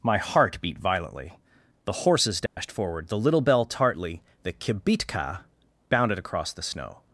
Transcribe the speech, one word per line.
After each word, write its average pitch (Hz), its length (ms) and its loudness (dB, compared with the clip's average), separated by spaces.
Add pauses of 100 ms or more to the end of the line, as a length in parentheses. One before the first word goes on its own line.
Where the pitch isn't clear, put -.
My 110 140 4
heart - 440 2
beat - 180 -4
violently. 85 580 -2 (480)
The - 60 -2
horses 131 500 2
dashed - 320 -8
forward, 82 380 -4
the 104 80 0
little 147 240 4
bell 123 240 4
tartly, 90 560 -2 (220)
the 90 100 -4
"kibitka," 98 880 -2 (500)
bounded 120 280 2
across 85 360 -6
the 80 80 -12
snow. 60 400 -10 (120)